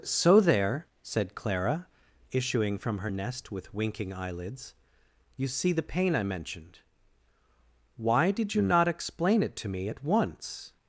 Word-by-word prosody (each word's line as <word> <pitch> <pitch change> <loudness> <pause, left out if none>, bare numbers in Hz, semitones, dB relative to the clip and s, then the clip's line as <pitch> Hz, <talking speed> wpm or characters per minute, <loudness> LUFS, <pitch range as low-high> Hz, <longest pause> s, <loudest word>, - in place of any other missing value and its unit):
So 180 +5 +7
there," 155 - +3
said 105 -5 -3
Clara, 110 - -2 0.4
issuing 125 -6 0
from 105 -1 -4
her 105 +2 -4
nest 110 +6 -6
with 95 0 -9
winking 105 -2 -4
eyelids, 95 +6 -8 0.6
"you 135 +1 -2
see 135 +8 +1
the 160 -1 0
pain 180 -1 0
I 105 - +1
mentioned." 90 -2 -7 1.2
"Why 115 - +3
did 215 0 -2
you 210 - +3
not 170 -3 +5
explain 180 +5 +1
it - - -5
to 110 - -5
me 95 +1 -4
at 130 - -10
once?" 210 +9 -1
120 Hz, 150 wpm, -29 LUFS, -, 1.2 s, So